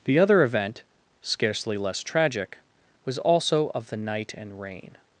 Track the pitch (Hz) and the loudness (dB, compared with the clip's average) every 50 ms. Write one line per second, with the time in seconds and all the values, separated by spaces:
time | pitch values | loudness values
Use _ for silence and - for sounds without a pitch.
0 | _ - 135 156 190 202 208 185 151 120 123 107 101 101 - - _ _ _ _ | _ 4 4 6 6 6 6 6 6 4 2 0 -2 -2 -6 -10 _ _ _ _
1 | _ _ _ _ - - - - 120 110 104 - - 113 104 101 98 95 92 - | _ _ _ _ -8 -8 -2 0 0 0 0 -2 -4 -4 -4 -2 -2 -4 -4 -6
2 | - - - 160 160 151 127 107 90 - - - _ _ _ _ _ _ _ _ | -10 -2 0 2 2 2 0 -4 -6 -6 -10 -20 _ _ _ _ _ _ _ _
3 | _ 135 127 - - 165 170 170 - - 165 156 156 - - 127 113 - 120 107 | _ -8 -6 -2 2 2 2 2 2 2 2 2 0 0 -4 -8 -8 -6 -8 -6
4 | 107 107 107 107 107 - - - 107 101 101 98 98 95 95 - - - - - | -4 -4 -4 -4 -6 -8 -10 -14 -14 -14 -12 -12 -12 -12 -12 -14 -16 -18 -20 -20
5 | _ _ _ _ | _ _ _ _